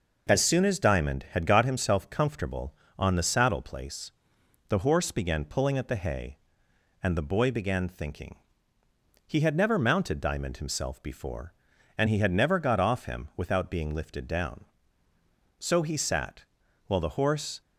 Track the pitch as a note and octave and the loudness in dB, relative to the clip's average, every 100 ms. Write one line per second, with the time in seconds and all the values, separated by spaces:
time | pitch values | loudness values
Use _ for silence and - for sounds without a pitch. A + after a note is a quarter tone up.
0 | _ _ - G2+ - E3+ G3 F#3+ G#2+ G2 | _ _ 2 4 4 2 2 4 4 4
1 | D2 C2+ - F2+ E2 G#2 B2+ C3 - G2 | 2 -4 -4 -4 4 4 4 -2 0 0
2 | - - D3+ - C2+ B1+ C2 _ _ - | 0 -2 -2 -2 -8 -6 -10 _ _ -2
3 | F#2+ F2+ E2+ B2 B2 D2+ - C2 C2+ - | 2 2 2 2 2 0 -6 -12 -10 -12
4 | - _ _ _ _ _ _ G2+ A#2+ E3 | -16 _ _ _ _ _ _ 0 4 2
5 | - - F2 D#2 D2 - C#3 C3+ A#2 A#2 | 2 -4 0 -2 -2 -2 0 -2 -4 -4
6 | E2+ C2 B1 - _ _ _ _ _ _ | -4 -4 -8 -14 _ _ _ _ _ _
7 | F#2+ E2+ D2 F#2+ C3 A#2 G2 F#2+ F2+ - | -2 -2 0 0 0 -2 -2 -2 -4 -6
8 | D2+ C#2+ C#2 - _ _ _ _ _ _ | -10 -8 -16 -16 _ _ _ _ _ _
9 | _ _ _ D#3 D#3 D3+ G#3+ A3 A#2 F3 | _ _ _ 2 2 2 2 2 2 2
10 | - D2 C#2+ C#2+ C#2 - C#2+ - C2 - | 0 -2 -2 -2 -6 -6 -6 -4 -6 -6
11 | D2 C2+ C2+ A#1 F2+ _ _ _ _ - | -12 -10 -10 -8 -12 _ _ _ _ -2
12 | G#2+ G#2+ G#2 F2+ C#3+ F#3 D3+ G#2+ G2 B2+ | 2 4 4 4 4 2 2 2 2 0
13 | - A#1+ C#2+ - F2+ F#2+ - F2 D2+ D#2 | -4 -10 -10 -8 0 0 0 -4 -2 -4
14 | D2+ D2 C2 E2 D#2 - - _ _ _ | -6 -10 -4 -4 -4 -8 -20 _ _ _
15 | _ _ _ _ _ _ - F3 D#3 D3+ | _ _ _ _ _ _ 0 2 2 -2
16 | - E2 A1 - _ _ _ _ _ F#2+ | 0 -2 -2 -12 _ _ _ _ _ 0
17 | D#2+ - C#3 D3+ - - _ | 0 0 0 0 -4 -12 _